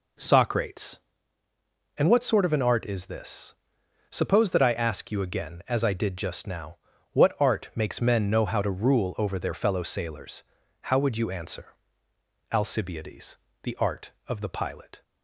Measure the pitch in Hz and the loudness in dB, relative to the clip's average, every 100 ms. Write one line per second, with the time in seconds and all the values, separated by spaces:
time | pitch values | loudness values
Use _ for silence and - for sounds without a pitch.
0 | _ - - 135 120 95 76 - - - | _ -2 4 6 4 0 -2 -4 -4 -6
1 | _ _ _ _ _ _ _ _ _ - | _ _ _ _ _ _ _ _ _ 0
2 | 151 233 - 220 180 147 123 117 - 95 | 4 4 4 2 2 2 2 2 0 -4
3 | - 87 - - - _ _ _ _ _ | -4 -6 -6 -6 -8 _ _ _ _ _
4 | _ - 147 208 208 160 127 117 117 104 | _ -2 2 4 4 4 2 2 0 -2
5 | - 104 92 92 78 85 - 120 107 95 | -2 -4 -2 -4 -6 -12 -4 0 0 0
6 | 104 92 95 - - 87 78 - _ _ | -2 -2 -4 -4 -4 -8 -10 -16 _ _
7 | _ 131 180 - 139 104 - 110 110 - | _ 4 4 4 0 0 -4 -4 -2 2
8 | 117 117 101 110 101 107 101 92 117 135 | 2 2 2 2 2 0 0 0 2 2
9 | 92 - 104 92 90 85 107 92 87 - | 2 -2 -2 0 -4 0 0 0 -2 -2
10 | 85 73 67 - _ _ _ _ - 135 | -4 -8 -10 -12 _ _ _ _ -2 0
11 | 143 110 107 92 82 - - _ _ _ | 0 -2 -4 -4 -6 -6 -8 _ _ _
12 | _ _ _ _ _ 110 104 - 92 80 | _ _ _ _ _ 0 2 0 -2 -6
13 | 78 - - - _ _ 123 - 101 76 | -10 -10 -10 -10 _ _ -8 -2 -2 -2
14 | - _ - 110 104 - 73 73 - - | -14 _ -8 -6 -6 -4 -6 -6 -18 -20
15 | _ _ | _ _